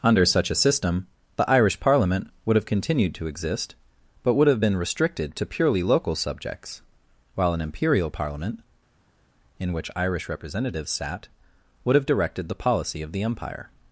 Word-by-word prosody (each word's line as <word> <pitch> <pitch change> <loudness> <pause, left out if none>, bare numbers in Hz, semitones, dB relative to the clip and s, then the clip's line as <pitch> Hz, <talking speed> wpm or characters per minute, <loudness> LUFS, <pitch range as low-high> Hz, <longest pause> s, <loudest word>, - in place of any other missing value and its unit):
Under 115 -6 +6
such 90 0 +4
a - - -2
system 95 -10 +3 0.3
the - - +1
Irish 120 -7 +5
Parliament 95 -9 +3
would 110 - +2
have 110 -1 +3
continued 105 - 0
to 80 - -6
exist, 75 - -5 0.5
but 125 - +4
would 150 +3 +5
have 135 -7 +5
been 105 -3 +2
restricted 85 - -2
to - - -3
purely 90 -2 +1
local - - +2
subjects, - - -6 0.5
while 90 -2 +2
an 85 -1 -3
Imperial 85 - 0
Parliament, 80 +12 -6 1.0
in 90 -2 -3
which 80 - -5
Irish 90 -1 -2
representatives 80 -3 -5
sat, - - -5 0.6
would 125 - +3
have 145 -1 +5
directed - - 0
the - - -7
policy 75 - 0
of 80 +1 -9
the 100 - -3
empire." 115 0 -6
95 Hz, 165 wpm, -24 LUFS, 85-120 Hz, 1.0 s, Under